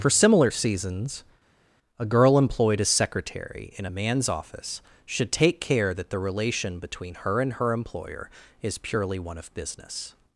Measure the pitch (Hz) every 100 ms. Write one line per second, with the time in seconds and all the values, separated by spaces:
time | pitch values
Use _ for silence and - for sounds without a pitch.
0 | 143 - 214 208 120 - 120 98 95 92
1 | 127 - _ _ _ _ _ _ _ -
2 | 110 117 131 139 135 - 110 104 101 -
3 | 113 95 - - - - - - 95 92
4 | 110 131 120 80 - - - - _ _
5 | - - 127 - 160 170 - 131 101 92
6 | - 98 95 95 113 - 101 87 87 -
7 | 90 85 98 107 131 120 120 117 117 95
8 | - 78 - - - _ 107 - - 117
9 | 95 95 87 82 - - 76 - - -
10 | - _ _